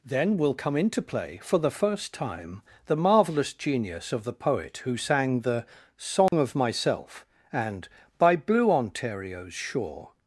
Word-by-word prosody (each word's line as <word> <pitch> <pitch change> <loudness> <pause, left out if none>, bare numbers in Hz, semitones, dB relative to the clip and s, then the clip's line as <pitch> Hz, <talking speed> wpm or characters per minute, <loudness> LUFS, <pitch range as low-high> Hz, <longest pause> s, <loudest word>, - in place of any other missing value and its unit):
Then 140 +11 +1
will 145 -7 +2
come 145 +2 -2
into 215 +8 +1
play, - - -7
for 190 - +2
the 150 -4 +1
first 205 0 -2
time, 90 - -8 0.2
the 155 - +1
marvellous 175 -5 +4
genius 110 - -4
of - - -3
the - - -6
poet - - -2
who 125 -2 -4
sang 130 -1 +1
the 120 -1 -1 0.3
"Song 190 -4 +3
of 135 -1 0
Myself" 125 -5 -1 0.3
and 105 -5 -4 0.3
"By 170 0 +8
Blue 220 +6 +3
Ontario's 95 - -2
Shore.'"' - - -6
140 Hz, 150 wpm, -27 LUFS, 110-170 Hz, 0.3 s, By